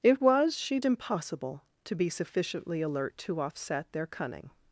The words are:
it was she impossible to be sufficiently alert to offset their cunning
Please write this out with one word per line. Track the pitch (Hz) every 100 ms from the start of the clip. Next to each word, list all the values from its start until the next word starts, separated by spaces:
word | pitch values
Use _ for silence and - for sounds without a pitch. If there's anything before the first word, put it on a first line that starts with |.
it | - 262
was | 262 269 320 -
she | - 269
impossible | 262 240 - 175 - 156 131 143 _ _
to | -
be | 175 175
sufficiently | - 170 185 170 160 - 165
alert | 156 143 135 -
to | - 165
offset | 143 - - 147 160
their | 156 160
cunning | - 139 73 - _ _